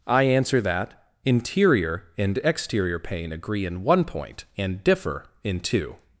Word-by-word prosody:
I 130 +2 +5
answer 130 -1 +4
that, 90 -3 -2 0.3
Interior 120 - +3
and 100 -1 0
exterior 105 - 0
pain 85 0 -8
agree 100 +6 -5
in 90 0 -6
one 175 +2 +5
point - - -10
and 95 -1 -4
differ 190 0 +1 0.2
in 95 -4 -3
two. 85 -2 -2
100 Hz, 145 wpm, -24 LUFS, 90-130 Hz, 0.3 s, I